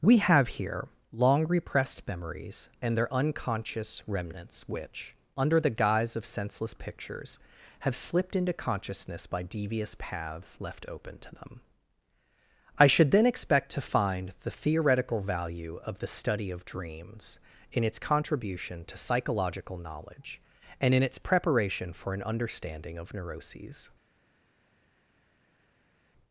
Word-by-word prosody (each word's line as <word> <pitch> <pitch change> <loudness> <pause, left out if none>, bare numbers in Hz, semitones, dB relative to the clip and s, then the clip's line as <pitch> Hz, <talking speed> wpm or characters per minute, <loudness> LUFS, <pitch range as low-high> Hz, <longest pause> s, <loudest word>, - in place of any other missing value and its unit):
We 235 +4 +9
have 175 - +6
here - - -6 0.3
long 130 +6 +4
repressed 155 -6 0
memories 85 -4 -6
and 115 -1 -1
their 115 +3 0
unconscious 115 -6 -2
remnants 90 -4 -6
which, - - -9 0.2
under 150 +5 +4
the 155 -2 +2
guise 110 0 +1
of 115 0 -5
senseless 110 0 -1
pictures - - -9 0.4
have 135 - -1
slipped 180 +8 +8
into 180 -1 +1
consciousness - - -3
by 90 - -5
devious 105 +3 -4
paths 80 -1 -7
left - - -10
open - - -12
to - - -14
them. - - -18 1.2
I 145 - +10
should 145 +1 +7
then 215 +4 +7
expect 230 - +3
to 140 - -1
find 95 -5 -1
the - - -4
theoretical 130 -7 +1
value 85 -4 -6
of - - -8
the - - -6
study 105 -2 +4
of 90 0 -9
dreams 90 +4 -6 0.3
in 120 - -1
its 110 +1 +2
contribution 105 - -2
to - - -9
psychological 95 - +2
knowledge 80 -4 -13 0.4
and 130 -1 +4
in 130 - +5
its 135 - +2
preparation 120 - +1
for 95 +3 -7
an 100 - -5
understanding 90 -8 -5
of 85 +4 -12
neuroses. 90 -4 -5
110 Hz, 130 wpm, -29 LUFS, 90-140 Hz, 1.2 s, I